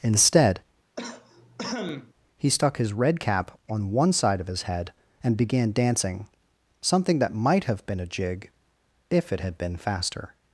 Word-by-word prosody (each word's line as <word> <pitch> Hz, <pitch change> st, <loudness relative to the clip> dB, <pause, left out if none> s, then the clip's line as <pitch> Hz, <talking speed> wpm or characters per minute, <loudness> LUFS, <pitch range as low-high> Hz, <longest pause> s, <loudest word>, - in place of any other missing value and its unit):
Instead, 110 Hz, -3 st, +6 dB, 1.8 s
he 140 Hz, -, +1 dB
stuck 140 Hz, 0 st, +2 dB
his 115 Hz, -4 st, -1 dB
red 150 Hz, +10 st, +1 dB
cap 100 Hz, -, -2 dB
on 105 Hz, -2 st, -4 dB
one 140 Hz, +10 st, +4 dB
side 100 Hz, -, +2 dB
of 90 Hz, -, -8 dB
his 90 Hz, -1 st, -4 dB
head 90 Hz, 0 st, -6 dB, 0.3 s
and 120 Hz, -4 st, +1 dB
began 120 Hz, -2 st, +1 dB
dancing 105 Hz, -5 st, 0 dB, 0.5 s
something 180 Hz, -3 st, +2 dB
that 125 Hz, -, +1 dB
might 160 Hz, -, +2 dB
have 105 Hz, -4 st, -4 dB
been 100 Hz, -2 st, -5 dB
a 90 Hz, -, -7 dB
jig 90 Hz, +1 st, -6 dB, 0.6 s
if 175 Hz, 0 st, +1 dB
it -, -, -2 dB
had 95 Hz, -3 st, -7 dB
been 90 Hz, 0 st, -6 dB
faster. 95 Hz, +1 st, -5 dB
110 Hz, 155 wpm, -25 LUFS, 95-130 Hz, 1.8 s, Instead